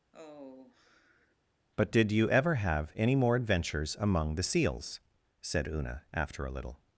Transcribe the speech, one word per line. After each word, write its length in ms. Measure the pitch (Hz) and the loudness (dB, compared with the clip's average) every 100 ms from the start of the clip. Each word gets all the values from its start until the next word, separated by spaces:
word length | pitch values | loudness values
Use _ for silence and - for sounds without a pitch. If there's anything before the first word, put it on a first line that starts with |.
| _ - 156 147 135 131 127 _ _ _ _ _ _ _ _ _ _ - | _ -20 -18 -16 -18 -18 -20 _ _ _ _ _ _ _ _ _ _ -2
'But 140 | 101 | 2
did 220 | 117 107 | 4 4
you 180 | 107 110 | 4 4
ever 260 | 123 160 139 | 4 2 0
have 360 | 98 76 76 - | 0 0 -2 -2
any 200 | 113 135 | 2 4
more 180 | 120 | 4
adventures 600 | 123 113 90 85 76 78 - | 2 2 0 0 -4 -4 0
among 360 | 104 87 78 78 | 2 2 2 -2
the 60 | |
seals?' 580 | 90 175 117 60 - - _ _ _ _ | 0 2 0 -2 -10 -14 _ _ _ _
said 260 | - - 73 | -4 -2 -2
Una, 340 | 78 64 60 _ | -2 -4 -8 _
after 320 | 82 71 - 67 | -6 -6 -6 -6
a 60 | |
little. 280 | 65 62 - _ | -6 -8 -14 _